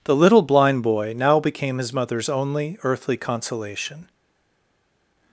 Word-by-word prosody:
The 145 Hz, -, +2 dB
little 185 Hz, +10 st, +7 dB
blind 140 Hz, -4 st, +3 dB
boy 110 Hz, -1 st, -2 dB
now 140 Hz, +5 st, +4 dB
became 140 Hz, -3 st, -4 dB
his 130 Hz, -1 st, -6 dB
mother's 120 Hz, -3 st, -3 dB
only 150 Hz, +7 st, -4 dB
earthly 130 Hz, -1 st, -2 dB
consolation. 120 Hz, -, -7 dB
135 Hz, 125 wpm, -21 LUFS, 120-150 Hz, -, little